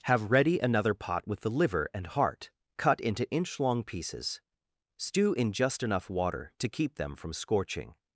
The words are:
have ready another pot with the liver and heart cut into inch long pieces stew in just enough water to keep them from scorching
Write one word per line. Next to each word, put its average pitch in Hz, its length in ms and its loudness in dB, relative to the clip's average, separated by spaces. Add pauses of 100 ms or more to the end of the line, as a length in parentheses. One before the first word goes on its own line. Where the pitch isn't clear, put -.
have 110 260 2
ready 143 260 6
another 110 380 2
pot 87 320 -4
with 101 140 -4
the 110 100 -2
liver 110 420 2
and 90 140 -6
heart - 420 0 (260)
cut - 240 2
into 113 300 -2
inch 170 300 -4
long 120 240 2
pieces - 580 -8 (560)
stew 202 360 0
in 117 180 0
just 127 320 0
enough 104 260 -2
water 90 480 -2
to 127 100 -2
keep 147 280 -2
them 71 200 -6
from 82 180 -8
scorching 85 640 -2 (200)